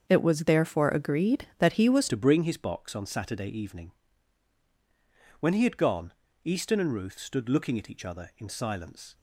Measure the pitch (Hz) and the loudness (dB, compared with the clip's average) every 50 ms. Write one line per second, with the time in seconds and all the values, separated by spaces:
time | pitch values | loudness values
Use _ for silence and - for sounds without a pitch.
0 | _ _ 185 - - 165 160 151 160 - 160 160 160 - - 160 147 143 147 151 | _ _ 4 6 6 4 2 2 4 4 4 4 4 2 0 2 2 2 2 0
1 | 147 - 143 151 185 220 262 - - - _ _ 175 170 - - 220 240 254 277 | -2 -2 -2 0 0 0 0 -2 -4 -18 _ _ 2 2 4 4 4 4 4 2
2 | - - - 101 107 135 151 165 160 170 160 - - 92 87 - _ - - 107 | 2 0 -2 2 6 6 6 6 4 -2 -4 -4 -6 -6 -6 -6 _ -10 -10 -8
3 | 98 - - 120 95 - 120 101 98 101 - 110 104 98 - 87 85 85 _ _ | -8 -6 -6 -6 -6 -6 -8 -8 -8 -8 -6 -8 -8 -8 -10 -14 -16 -16 _ _
4 | _ _ _ _ _ _ _ _ _ _ _ _ _ _ _ _ _ _ _ _ | _ _ _ _ _ _ _ _ _ _ _ _ _ _ _ _ _ _ _ _
5 | _ _ _ _ _ - - _ - 160 185 214 240 233 - - 170 127 98 85 | _ _ _ _ _ -20 -10 _ -2 0 2 2 2 0 0 0 0 0 0 -2
6 | 85 85 _ _ _ _ _ _ _ 160 180 180 - - 220 208 185 156 120 104 | -6 -12 _ _ _ _ _ _ _ -4 -4 -4 -2 -2 0 0 0 -2 -2 -4
7 | 92 95 - - - - - 135 113 117 131 156 - - 123 107 - - 117 - | -6 -8 -12 -14 -14 -6 -6 -4 -2 0 -2 0 0 -2 -4 -4 -6 -8 -16 -12
8 | - 92 87 87 87 - _ _ 113 101 - - 127 110 104 92 85 - - - | -12 -12 -10 -10 -14 -16 _ _ -14 -12 -8 -6 -6 -6 -6 -6 -8 -12 -16 -20
9 | - - - _ | -20 -20 -20 _